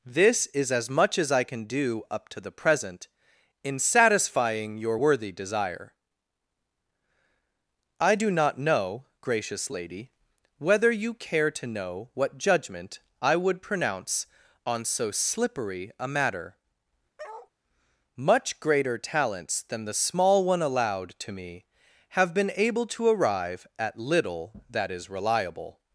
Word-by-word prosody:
This 195 - +5
is 140 -2 -2
as 120 -1 0
much 170 +9 +3
as 155 -6 0
I 130 -2 +4
can 120 -3 -10
do 120 -2 -3
up - - -7
to - - -12
the - - -11
present 115 - 0 0.6
in 140 -1 -5
satisfying 125 - +4
your 115 0 -2
worthy 120 -4 +2
desire. 100 +3 -6 2.0
I - - +5
do 215 0 +1
not 155 -8 +1
know, 135 -4 0
gracious 105 -2 -3
lady, 90 +8 -10 0.5
whether 210 +9 +5
you 230 +1 -3
care 155 -8 0
to 150 -2 -8
know 105 0 -8
what 135 +1 -2
judgment 105 - -1 0.2
I - - +5
would 185 +1 -1
pronounce 175 - -2 0.4
on 120 -1 -3
so 110 -2 -1
slippery 100 - -2
a 130 - -6
matter. 320 - -2 1.6
Much - - +2
greater 140 -6 +1
talents - - -2
than 115 -2 -8
the 105 - -7
small 190 - +4
one 185 -1 +1
allowed 115 - -1
to 115 - -8
me 90 -2 -13 0.5
have 185 -1 +3
been 200 -1 +1
able 235 +3 +1
to 230 +1 -3
arrive 95 - +1
at 110 0 -4
little 115 - -2
that - - -3
is 90 0 -9
reliable. 110 +4 -3
130 Hz, 135 wpm, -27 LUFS, -, 2.0 s, This